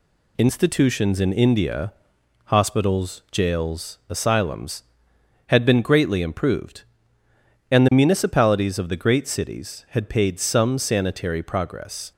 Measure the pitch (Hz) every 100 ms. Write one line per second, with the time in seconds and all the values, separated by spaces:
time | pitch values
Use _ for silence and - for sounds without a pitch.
0 | _ _ _ - 120 - 180 - 135 -
1 | 101 92 95 95 123 113 76 60 92 _
2 | _ _ _ _ _ 107 101 110 101 95
3 | 92 - _ - 87 85 82 82 - -
4 | _ 101 117 110 87 57 65 - _ _
5 | _ _ _ _ _ 120 120 123 110 151
6 | 120 95 85 - 147 92 - - _ _
7 | _ _ _ _ _ _ _ 127 127 131
8 | 147 196 202 143 110 101 98 95 87 87
9 | 117 135 - - 80 55 - - _ 123
10 | 101 113 98 87 - 120 117 131 - 104
11 | 95 - 90 82 - 98 85 - - -
12 | -